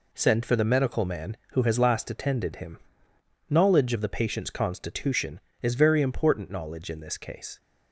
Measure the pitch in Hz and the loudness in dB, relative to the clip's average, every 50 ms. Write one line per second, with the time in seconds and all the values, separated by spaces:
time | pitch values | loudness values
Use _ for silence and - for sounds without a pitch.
0 | _ _ _ - - 131 110 113 117 - 127 110 110 110 123 131 135 120 - 117 | _ _ _ 0 2 2 2 2 2 0 2 2 4 2 2 2 2 0 0 -2
1 | 98 90 90 80 78 92 110 _ _ _ - 135 113 117 110 120 120 123 117 110 | -2 -2 -4 -6 -6 -8 -10 _ _ _ -2 2 2 2 2 4 4 2 2 0
2 | - - - - - 143 135 120 98 82 - - 85 82 82 - - _ _ _ | -2 -8 -10 -4 -4 -2 -2 -2 -2 -4 -6 -6 -12 -12 -12 -16 -20 _ _ _
3 | _ _ _ _ _ _ _ _ _ _ 139 160 185 202 190 156 131 120 120 107 | _ _ _ _ _ _ _ _ _ _ 4 4 6 6 6 4 4 2 0 -2
4 | 107 101 - - 120 110 - 110 - - - - 117 92 90 - - - - - | -2 -4 -2 -2 -2 -2 -2 -4 -6 -6 -4 -2 -2 -2 -2 -6 -10 -10 -10 -4
5 | - 143 127 - - 73 78 98 _ _ _ _ - 120 123 123 151 156 156 151 | -2 -2 -2 -2 -4 -6 -10 -12 _ _ _ _ -4 -4 2 4 4 4 6 2
6 | 143 131 127 - - 160 - - 95 - 95 90 78 78 80 82 78 - 78 78 | 0 0 0 2 2 2 2 2 -2 -8 -6 -8 -6 -6 -8 -10 -8 -8 -10 -8
7 | 78 82 - - - - - - - - - _ _ _ _ _ _ _ | -8 -12 -12 -12 -10 -12 -12 -12 -14 -16 -18 _ _ _ _ _ _ _